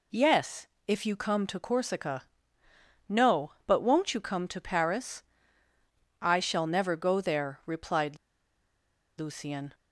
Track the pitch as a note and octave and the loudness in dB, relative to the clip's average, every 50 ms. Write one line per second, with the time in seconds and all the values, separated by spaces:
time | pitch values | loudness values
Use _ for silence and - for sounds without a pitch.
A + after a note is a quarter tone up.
0 | _ _ - A3 C4+ D#4 C#4+ E3 B2 - - - - _ _ _ _ - G#3 G3+ | _ _ 0 4 4 6 6 4 2 -2 -12 -14 -16 _ _ _ _ -2 -2 0
1 | - G#3+ G#3 G3+ - G#3+ G#3 G#3 G3+ F#3+ - F#3 - - A#3+ B3+ A#3+ - F#3+ E3 | 0 -4 -4 -2 -2 0 0 0 0 -2 -4 -8 -4 -2 -2 -2 0 -2 -6 -4
2 | - D#3 C3+ C3 - _ _ _ _ _ _ _ _ _ _ _ _ _ _ _ | -4 -6 -6 -6 -8 _ _ _ _ _ _ _ _ _ _ _ _ _ _ _
3 | _ - G3 A3+ B3+ B3 F#3 D3+ C#3+ - - _ _ - G3 - - A#3 C#4 E4+ | _ -2 2 4 6 6 4 2 0 -6 -14 _ _ 2 2 4 6 4 4 4
4 | G4 - - A3 - - G#3 F3 F3+ F3+ - F#3+ - - F#3+ E3+ D#3+ E3 F#3 A#3+ | 4 0 -4 -6 -6 -4 -4 -4 -4 -4 -8 -10 -8 -2 0 0 2 2 0 -2
5 | - - - - _ _ _ _ _ _ _ _ _ _ _ _ _ _ _ _ | -6 -10 -14 -14 _ _ _ _ _ _ _ _ _ _ _ _ _ _ _ _
6 | _ _ _ _ - F3 F3 F3+ F3+ - - F3 D#3+ D#3+ E3 F#3+ G3 F#3 E3+ D#3+ | _ _ _ _ 0 2 2 2 0 0 -2 -2 0 2 0 0 0 0 -2 0
7 | - F3+ F#3 G3 F#3+ F#3 D3+ D3 C#3+ C#3 C3+ - _ - E3 D#3+ - - F3+ D#3+ | 0 0 0 2 0 0 0 0 -2 -4 -8 -12 _ -8 -8 -8 -4 -2 0 0
8 | D3+ D3 D3 - _ _ _ _ _ _ _ _ _ _ _ _ _ _ _ _ | 0 -2 -4 -12 _ _ _ _ _ _ _ _ _ _ _ _ _ _ _ _
9 | _ _ _ - D#3 D3+ - - - D3 D3 C#3 C#3+ C#3+ - _ _ _ | _ _ _ -10 -10 -8 -8 -10 -10 -8 -8 -8 -10 -12 -14 _ _ _